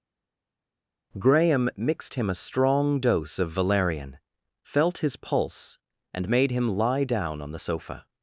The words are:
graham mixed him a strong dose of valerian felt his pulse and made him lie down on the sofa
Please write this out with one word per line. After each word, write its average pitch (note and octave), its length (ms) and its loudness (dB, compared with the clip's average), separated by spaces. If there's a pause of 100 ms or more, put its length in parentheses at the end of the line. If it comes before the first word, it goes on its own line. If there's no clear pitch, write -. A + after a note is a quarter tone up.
(1160)
graham C3+ 580 4
mixed B2+ 380 -2
him A2 160 0
a F#2 40 0
strong C#3 640 0
dose G2 400 0
of E2+ 140 0
valerian F2 680 0 (440)
felt E3 380 0
his D3 180 -2
pulse - 600 -4 (360)
and F#2 120 -4
made B2+ 240 2
him A#2+ 280 -2
lie B2+ 260 0
down F2 380 -2
on D2 100 -8
the D#2+ 80 -8
sofa D#2+ 480 -6 (180)